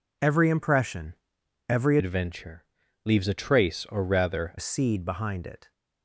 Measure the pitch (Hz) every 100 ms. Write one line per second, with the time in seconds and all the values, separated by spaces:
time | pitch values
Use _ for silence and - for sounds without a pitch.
0 | _ _ 143 151 165 160 - 139 120 87
1 | 80 - _ _ _ _ - 120 139 147
2 | 95 92 87 - 82 80 _ _ _ _
3 | 107 107 95 95 - 135 90 - - 104
4 | 92 95 90 82 82 - - - 131 104
5 | 87 90 107 95 - - _ _ _ _